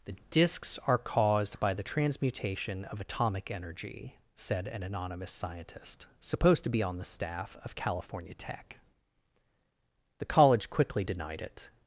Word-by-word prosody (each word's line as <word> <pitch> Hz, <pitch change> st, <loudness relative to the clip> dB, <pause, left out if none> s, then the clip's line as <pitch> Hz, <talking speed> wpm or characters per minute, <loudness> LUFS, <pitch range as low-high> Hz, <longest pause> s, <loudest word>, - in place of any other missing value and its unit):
"The 100 Hz, -, -11 dB
disks 170 Hz, +2 st, +7 dB
are 125 Hz, -2 st, +5 dB
caused 105 Hz, -3 st, +1 dB
by 100 Hz, -2 st, +1 dB
the 100 Hz, +2 st, -7 dB
transmutation 115 Hz, -8 st, -3 dB
of 105 Hz, -, -10 dB
atomic 100 Hz, 0 st, -3 dB
energy," 90 Hz, -4 st, -10 dB, 0.2 s
said 90 Hz, +1 st, -2 dB
an 110 Hz, -4 st, -8 dB
anonymous 90 Hz, -1 st, -6 dB
scientist, 85 Hz, -1 st, -3 dB
supposed 175 Hz, -1 st, +3 dB
to -, -, -2 dB
be 115 Hz, -2 st, 0 dB
on 90 Hz, -3 st, -4 dB
the 90 Hz, -, -9 dB
staff -, -, -4 dB
of -, -, -12 dB
California -, -, -6 dB
Tech. -, -, -10 dB, 1.4 s
The -, -, -6 dB
college 135 Hz, -8 st, +6 dB
quickly 125 Hz, -9 st, 0 dB
denied 80 Hz, -4 st, -7 dB
it. -, -, -11 dB
100 Hz, 140 wpm, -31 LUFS, 90-120 Hz, 1.4 s, disks